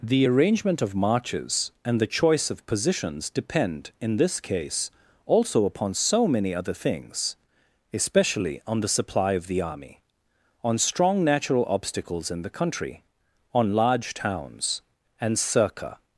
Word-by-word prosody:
The 130 +4 +4
arrangement 170 - +4
of 105 -4 -2
marches, 100 - 0
and 120 -1 0
the 110 - +3
choice 160 +6 +3
of - - -9
positions 105 - -1
depend 75 -4 -3
in 110 -1 -2
this 180 +11 +2
case - - -3 0.3
also 225 - +4
upon 100 +1 -3
so 220 - +4
many 95 - +1
other 90 0 -4
things, - - -3 0.6
especially 175 - +1
on 110 0 -2
the 105 - -1
supply 95 -1 +1
of 90 -1 -3
the 90 0 -1
Army, 70 -6 -9 0.6
on 115 -1 0
strong 180 - +3
natural 145 -4 +3
obstacles 90 -3 -3
in 85 -1 -6
the - - -9
country, 170 -2 -4 0.5
on 110 -4 +2
large 120 +1 +2
towns, - - -3 0.4
and 110 -1 -1
circa. - - +1
115 Hz, 140 wpm, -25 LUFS, 95-145 Hz, 0.6 s, The